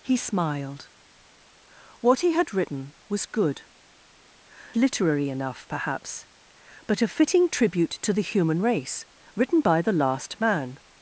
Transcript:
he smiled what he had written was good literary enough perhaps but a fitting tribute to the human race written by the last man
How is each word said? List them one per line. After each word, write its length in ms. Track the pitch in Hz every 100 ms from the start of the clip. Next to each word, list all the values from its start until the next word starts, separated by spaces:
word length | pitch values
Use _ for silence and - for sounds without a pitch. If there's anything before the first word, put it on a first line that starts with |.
he 140 | - 254
smiled 720 | - 190 165 143 139 143 - _ _ _ _ _ _ _ _ - - -
what 220 | 240 254
he 100 | 349
had 220 | 320 330
written 400 | 190 175 139 139 - _
was 160 | 208 -
good 380 | 220 170 135 - _ _ _ _ _ _ _ - - -
literary 540 | 226 254 - 175 147 139
enough 380 | 131 135 123 -
perhaps 580 | 151 - 135 - - - _ _ - - -
but 160 | - 208
a 60 | 220
fitting 400 | - 311 359 359
tribute 440 | - 214 175 165 -
to 100 | -
the 160 | 202 -
human 340 | 202 165 160
race 440 | 220 202 131 - - _ -
written 260 | - 254 330
by 200 | 220 165
the 120 | 170
last 460 | 175 135 131 - -
man 400 | 220 180 127 135 - _